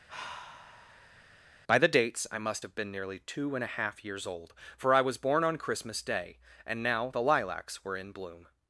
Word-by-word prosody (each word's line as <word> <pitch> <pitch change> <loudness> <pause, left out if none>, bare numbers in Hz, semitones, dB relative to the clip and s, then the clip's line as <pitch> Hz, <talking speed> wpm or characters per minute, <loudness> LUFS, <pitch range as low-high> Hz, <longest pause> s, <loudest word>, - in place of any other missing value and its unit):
By - - +8
the 175 - +9
dates 120 -8 +3
I 110 - -4
must 110 0 -4
have 95 - -13
been 100 -2 -4
nearly 95 -1 -7
two 145 -2 -5
and 125 - -1
a 115 - -5
half 105 -2 -3
years 100 -2 -7
old, 85 -2 -9 0.2
for 130 0 +4
I 135 - +9
was 130 -2 +1
born 145 +6 +3
on 160 -1 +1
Christmas - - -4
day, - - -4 0.3
and 115 +1 -4
now 120 +1 +1
the 125 -2 -2
lilacs 150 -5 +1
were 95 -1 -4
in 95 +1 -11
bloom. 85 -3 -13
115 Hz, 195 wpm, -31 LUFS, 95-130 Hz, 0.3 s, the